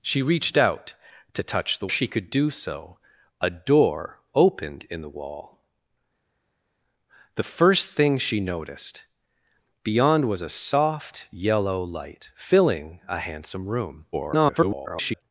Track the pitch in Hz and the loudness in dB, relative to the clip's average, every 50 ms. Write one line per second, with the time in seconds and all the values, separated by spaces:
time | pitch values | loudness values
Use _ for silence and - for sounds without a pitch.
0 | - - - 139 131 139 170 160 - - - 151 131 101 78 - - - - _ | -4 -2 -2 0 2 2 0 0 0 2 4 4 4 4 2 -2 -10 -16 -18 _
1 | _ - - - _ _ _ - - - - 98 - - - - 104 92 - - | _ -20 -20 -20 _ _ _ -6 -4 0 -2 -2 0 0 -4 -4 -4 -4 -2 -2
2 | 135 110 - 113 92 87 - 135 147 151 - - - 87 76 76 76 85 92 _ | -2 -2 -2 -6 -6 -2 0 0 0 0 -2 -4 -6 -8 -8 -10 -12 -16 -20 _
3 | _ _ _ _ _ _ _ _ - 90 87 85 _ - 143 151 131 90 76 82 | _ _ _ _ _ _ _ _ -2 -2 -2 -4 _ 4 6 6 6 6 2 -2
4 | 85 - - _ _ _ _ 135 170 190 - - - 73 71 69 - _ 87 82 | -8 -10 -14 _ _ _ _ 4 4 4 4 0 -10 -10 -10 -12 -12 _ -10 -8
5 | 78 76 73 76 71 69 73 76 - - _ _ _ _ _ _ _ _ _ _ | -8 -10 -10 -10 -10 -10 -10 -12 -14 -18 _ _ _ _ _ _ _ _ _ _
6 | _ _ _ _ _ _ _ _ _ _ _ _ _ _ _ _ _ _ _ _ | _ _ _ _ _ _ _ _ _ _ _ _ _ _ _ _ _ _ _ _
7 | _ _ _ _ - _ _ - 101 - - - 165 185 196 185 - - - - | _ _ _ _ -20 _ _ -6 -6 -6 2 4 4 6 6 4 0 -2 0 2
8 | 147 147 139 131 - - 113 104 95 90 87 82 78 - 71 - - - - - | 2 4 2 0 -2 -2 -2 -2 -2 -2 -4 -6 -6 -10 -12 -12 -12 -14 -14 -16
9 | - _ _ _ _ _ _ _ _ _ _ _ _ _ _ _ _ 107 107 117 | -20 _ _ _ _ _ _ _ _ _ _ _ _ _ _ _ _ 0 2 4
10 | 131 147 156 156 139 113 101 87 87 78 - - - - - 139 151 156 156 151 | 6 6 6 4 2 0 -2 -2 -4 -6 -6 -4 -2 0 2 2 2 2 0 -4
11 | - - - - - _ - 85 90 104 110 107 98 98 95 92 90 87 85 78 | -12 -16 -18 -18 -18 _ -12 -4 0 2 2 2 2 0 -2 -2 -4 -6 -6 -8
12 | 71 73 - _ - - _ - - - 185 190 185 147 92 76 73 78 87 - | -10 -10 -14 _ -20 -20 _ -20 0 4 4 6 6 4 2 -2 -6 -12 -16 -18
13 | _ - 87 85 80 85 78 76 78 - - 95 92 98 110 123 107 78 69 76 | _ -8 -8 -6 -6 -8 -10 -10 -10 -8 -8 -8 -6 -4 -4 -4 -4 -6 -10 -16
14 | 78 _ - 73 69 78 - 156 156 143 - - 170 190 208 - - - 82 - | -16 _ -6 -6 -4 0 2 4 4 4 4 2 0 0 0 -6 -8 -10 -8 -8
15 | - - 113 _ _ _ | -6 -6 -6 _ _ _